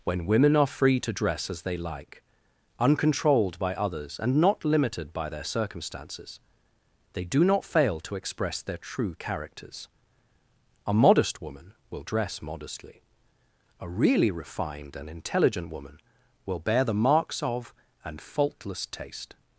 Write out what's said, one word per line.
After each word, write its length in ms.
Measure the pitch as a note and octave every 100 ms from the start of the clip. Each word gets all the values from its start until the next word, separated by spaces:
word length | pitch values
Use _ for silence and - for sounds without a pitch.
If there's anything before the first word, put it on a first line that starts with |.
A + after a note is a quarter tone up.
When 220 | - F2+
women 300 | E2+ A2 D3
are 120 | D3+ C#3
free 320 | - C3+ C3
to 120 | -
dress 360 | G2+ G2+ D#2 -
as 120 | F2
they 160 | F#2 F2
like, 460 | E2+ D2 - - _ _ _ _ _ _
uncontrolled 800 | B2 C#3+ D3+ C#3 D3+ C3+ G2 -
by 140 | F#2
others 440 | F#2 G2+ D#2+ D2 -
and 180 | A#2 C3+
not 240 | F3 G#3
limited 480 | D3+ D3+ B2+ - D2+
by 160 | E2+ D#2+
their 160 | D2+
circumstances, 960 | D2 A#2 G#2 E2+ - D2 D2 - - - _ _ _ _ _ _ _
they 140 | F#2+ F2+
do 180 | C3+
not 220 | F#3 G3 -
fail 340 | E3 B2+ D#2+
to 140 | - F#2+
express 460 | - - F#2 -
their 160 | - F2
true 360 | - - G#2 D#2+
characters. 760 | - F2 D2+ - - - - _ _ _ _ _ _ _ _ _ -
A 80 |
modest 480 | G#2 C#3+ G3 - -
woman 320 | D#2 C#2 F2 _ _
will 140 | D#2
dress 380 | D2 A2 G2 -
modestly; 600 | D#2 D#2 D2 - - - _ _ _ _ _ _ _ _
a 80 | F2+
really 420 | F2+ D#3 C4 A#2
refined 640 | E2+ D#2+ - D#2+ D2 C#2+ C#2
and 140 | D2+
intelligent 600 | E2 - F#3 D3+ G2 E2
woman 280 | D#2 C#2 D2+ _ _ _ _ -
will 140 | F2+
bear 260 | F#2+ A#2 B2
the 80 |
marks 500 | G#2 B2 D3+ - -
of 300 | C#3 B2 A#2 _ _ _
and 200 | E2+ D#2
faultless 640 | - - C#3+ _ F#2+ F#2 -
taste. 500 | - - - - - _